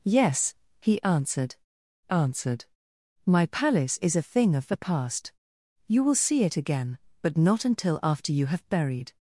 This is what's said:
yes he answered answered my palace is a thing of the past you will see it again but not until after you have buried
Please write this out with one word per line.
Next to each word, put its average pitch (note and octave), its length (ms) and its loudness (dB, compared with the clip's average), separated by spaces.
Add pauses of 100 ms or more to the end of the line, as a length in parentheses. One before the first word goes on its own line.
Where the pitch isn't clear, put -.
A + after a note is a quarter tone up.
yes G3+ 520 2 (240)
he G#3+ 240 0
answered C#3 520 0 (540)
answered C3 560 -2 (600)
my F3 200 4
palace G#3+ 560 -2
is E3+ 140 0
a E3 60 0
thing G#3+ 340 2
of C3+ 120 -4
the G3+ 80 -4
past C3 560 -6 (540)
you A#3 160 2
will C#4 140 2
see C#4+ 280 0
it E3 120 -2
again C3 420 -4 (240)
but E3 160 0
not F#3+ 260 4
until F#3+ 380 0
after D3+ 300 -2
you C#3+ 140 0
have E3 220 -6
buried C3+ 500 -4 (180)